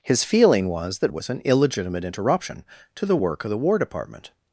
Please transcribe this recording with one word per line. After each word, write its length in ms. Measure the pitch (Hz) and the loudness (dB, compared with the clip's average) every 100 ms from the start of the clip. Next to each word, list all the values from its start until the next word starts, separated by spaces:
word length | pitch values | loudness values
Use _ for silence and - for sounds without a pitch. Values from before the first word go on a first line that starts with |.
His 220 | - 127 | 2 0
feeling 440 | - 220 220 107 92 | 2 4 6 6 2
was 300 | 85 87 98 | -2 -6 -2
that 160 | - | -4
was 200 | 78 - | -4 -8
an 120 | 127 | -4
illegitimate 580 | 139 131 139 110 90 90 | 2 4 2 0 -4 -4
interruption 640 | 90 87 104 175 - - - - _ | -6 -4 -2 -2 -4 -14 -18 -20 _
to 100 | - | -8
the 120 | 202 | 0
work 280 | 180 90 76 | 0 0 -2
of 80 | 107 | -4
the 60 | 104 | -2
War 200 | 151 208 | 0 0
Department. 540 | 170 82 55 55 - _ _ | -2 -6 -10 -14 -20 _ _